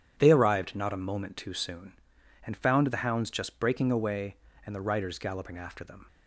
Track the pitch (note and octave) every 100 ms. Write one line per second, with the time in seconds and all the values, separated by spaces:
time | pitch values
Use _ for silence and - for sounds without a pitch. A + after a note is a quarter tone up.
0 | _ _ D3 D#3 A2 G2+ F2+ G2+ G2+ G2
1 | F#2+ G2+ F#2+ - - F2+ - F2 F#2+ -
2 | _ _ _ _ - - B2+ C3+ C#3+ A#2
3 | B2 A#2 A2 - G2+ _ A#2 B2+ B2+ A#2+
4 | G#2+ G2+ G2+ - - _ - G2+ G2+ G#2
5 | F#2 - G2+ F#2+ F#2 F2 F2 - E2+ G2
6 | - _